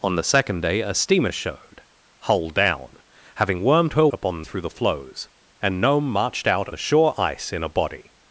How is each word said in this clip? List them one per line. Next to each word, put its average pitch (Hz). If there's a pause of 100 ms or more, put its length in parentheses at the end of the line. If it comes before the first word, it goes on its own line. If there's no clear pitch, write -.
On 92
the 82
second 107
day 87
a 101
steamer 143
showed, - (400)
hull 85
down, 80 (380)
having 95
wormed 156
her 156
upon 85
through 82
the 82
floes, 73 (320)
and 95
Nome 143
marched 113
out 98
the 87
shore 156
ice 82
in 82
a 80
body. - (180)